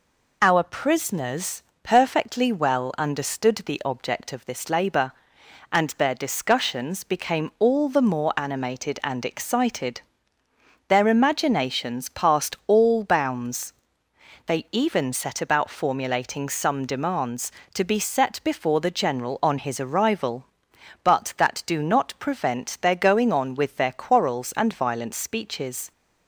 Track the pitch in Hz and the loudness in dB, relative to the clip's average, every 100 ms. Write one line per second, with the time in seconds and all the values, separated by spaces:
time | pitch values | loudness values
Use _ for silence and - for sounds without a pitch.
0 | _ _ _ _ 196 180 170 - 277 320 | _ _ _ _ 6 6 2 -2 0 0
1 | - 180 123 143 180 - _ _ - 240 | 0 -4 -4 -6 -6 -10 _ _ 4 6
2 | 262 311 - - 254 196 143 127 127 - | 6 0 -4 -2 0 2 2 2 -2 -2
3 | 147 143 139 - 220 220 175 147 139 123 | -2 -2 -4 2 2 2 -6 -4 -4 -6
4 | - - - 131 - 127 - 165 190 156 | -4 -6 -6 -12 -10 -10 -2 0 2 2
5 | 131 _ _ _ - - - 170 156 - | 0 _ _ _ -20 -20 -2 0 0 0
6 | 139 127 139 - - 247 - 127 131 190 | 0 0 -4 -4 2 2 2 -4 -6 -8
7 | - 180 - 160 156 _ 226 277 294 277 | -6 -6 -2 -2 -2 _ 2 4 2 2
8 | 240 160 156 - 139 135 127 127 151 139 | 2 2 0 -2 -4 -4 -4 -4 -6 -4
9 | 139 127 - - - 240 247 - 123 120 | -4 -4 -6 -8 -2 0 0 -2 -8 -8
10 | _ _ _ _ _ _ _ _ _ 196 | _ _ _ _ _ _ _ _ _ 4
11 | 208 226 269 311 311 185 131 - 123 247 | 6 6 4 2 2 2 0 -4 -6 -8
12 | - - 170 151 - - - 214 233 226 | -8 0 2 2 0 -8 2 4 6 2
13 | 208 170 135 123 120 123 - _ _ _ | 2 2 2 -4 -6 -8 -10 _ _ _
14 | _ _ - - - 165 - 226 311 180 | _ _ -20 -14 -4 -4 -2 -2 0 0
15 | 135 127 - - 165 151 - - 147 131 | -2 -4 -6 -6 0 2 0 -2 -2 -2
16 | 131 127 123 147 139 - 160 139 131 131 | -2 -2 -4 -8 -6 -2 -2 -2 -4 -2
17 | 160 175 127 120 - - - - 185 214 | -2 -2 -4 -6 -10 -12 -12 -6 -2 -2
18 | - - 254 - - - 160 156 170 - | -2 0 0 0 -4 -2 0 0 0 -2
19 | 175 131 120 135 156 139 143 131 131 170 | -2 -2 -4 0 0 0 -4 -6 -2 2
20 | 220 202 127 120 _ _ _ _ - - | 2 2 -2 -4 _ _ _ _ -20 -2
21 | 180 170 - - 165 - - 165 151 247 | 2 2 0 0 0 0 -4 -2 2 0
22 | - - - 269 139 123 - - 180 180 | 0 -6 -6 -2 -2 -2 -8 -2 -2 2
23 | 196 208 247 147 131 127 143 - 131 - | 4 4 2 0 -2 -2 -4 0 -4 -4
24 | - 247 151 120 127 - 226 - 123 117 | 2 4 4 -2 -6 -2 -2 0 -2 -2
25 | 117 - - 226 214 - 131 127 - _ | -6 -8 -6 -8 -8 -8 -8 -8 -12 _
26 | _ _ | _ _